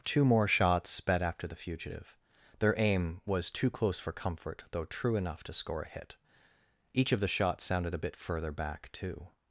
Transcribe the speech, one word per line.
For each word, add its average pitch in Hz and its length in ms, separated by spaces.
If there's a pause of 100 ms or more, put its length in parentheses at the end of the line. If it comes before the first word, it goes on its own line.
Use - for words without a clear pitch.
Two 143 220
more 113 220
shots 90 420
sped 90 320
after 85 260
the 80 80
fugitive. - 600 (420)
Their 107 180
aim 92 480
was 95 240
too - 200
close 104 300
for - 120
comfort, - 600
though 82 140
true 117 300
enough 87 300
to - 80
score - 280
a 78 60
hit. - 280 (760)
Each 131 180
of 113 80
the 98 80
shots 90 360
sounded 87 300
a 82 60
bit 80 160
further 80 360
back, 76 400
too. 87 380 (220)